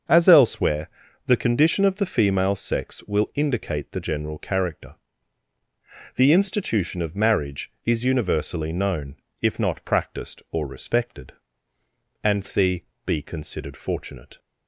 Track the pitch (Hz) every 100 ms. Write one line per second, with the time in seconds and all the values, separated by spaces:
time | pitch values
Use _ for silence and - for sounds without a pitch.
0 | - 170 170 160 123 - 82 76 78 _
1 | - _ - 127 120 120 160 - 196 185
2 | 190 - 101 95 95 98 - 71 67 -
3 | - 104 107 - 151 120 - 76 - 95
4 | 87 76 76 78 - 95 90 76 76 -
5 | _ _ _ _ _ _ _ _ _ -
6 | - - 135 175 202 - - 110 87 87
7 | 82 90 110 95 71 69 - _ - 117
8 | 127 131 92 80 - 82 78 85 98 85
9 | 71 69 _ _ 110 - 101 80 - 98
10 | - 69 62 - _ 80 71 67 - 120
11 | - - 65 _ _ _ _ _ _ _
12 | _ _ 107 101 - - 95 87 _ _
13 | - 80 - 80 73 - 71 69 - 85
14 | - 65 64 - _ _